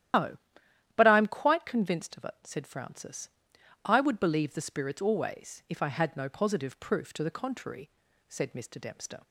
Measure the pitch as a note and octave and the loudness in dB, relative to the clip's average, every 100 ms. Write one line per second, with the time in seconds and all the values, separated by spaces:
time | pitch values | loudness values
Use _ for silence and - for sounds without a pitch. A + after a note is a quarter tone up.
0 | _ G#3+ D3+ - _ - _ _ _ - | _ 0 0 -8 _ -20 _ _ _ 6
1 | A3+ G#3 G#3+ - D4 E4+ - A#3+ F#3+ E3+ | 8 8 4 2 2 2 0 -2 0 -2
2 | - - - - - D3+ C#3 C#3 - - | -6 -12 -12 -12 -10 -10 -8 -12 -12 -14
3 | - - - _ _ _ _ _ - A#3 | -16 -14 -16 _ _ _ _ _ 4 4
4 | C#4 A3 F#3 D#3 D3+ - - - C#3 - | 4 2 2 2 0 -4 -6 -6 -6 -2
5 | G3 G#3 A2 - - - _ E3+ D3+ A#2+ | 0 0 -2 -6 -16 -18 _ -4 -2 0
6 | E3 - C3+ - G#3 G3 C3 - - F3+ | -2 0 -8 -2 0 0 -4 -10 -2 -2
7 | C3+ - D#3 - C4 B3+ - B2+ C#3 _ | -2 -4 -4 -4 -6 -6 -8 -10 -14 _
8 | _ _ _ - C3+ C3 - B2 A#2 - | _ _ _ -6 -6 -6 -12 -12 -12 -12
9 | - B2+ _ | -14 -14 _